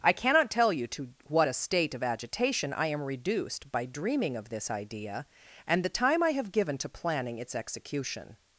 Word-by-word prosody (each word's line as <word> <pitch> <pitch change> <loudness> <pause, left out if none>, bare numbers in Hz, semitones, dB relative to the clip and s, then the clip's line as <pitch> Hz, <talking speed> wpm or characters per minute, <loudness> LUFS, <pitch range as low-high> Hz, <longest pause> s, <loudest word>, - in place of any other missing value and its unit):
I 175 - +8
cannot 265 - +5
tell 230 -2 +5
you 120 -7 -3
to 130 -1 -8
what 160 +1 +5
a 130 - -1
state 165 0 +2
of 125 - -8
agitation 140 - 0
I 160 +1 +1
am 150 -1 -2
reduced 140 - -3
by 120 - -2
dreaming 155 - -1
of 110 +1 -9
this 110 -2 -4
idea, 105 0 -6 0.4
and 170 +3 +3
the 185 - +1
time 290 +8 +4
I 325 - +5
have 270 -9 -3
given 195 -11 +1
to - - -4
planning 130 -8 -3
its 120 +1 -7
execution. 135 +4 -6
150 Hz, 195 wpm, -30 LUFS, -, 0.4 s, I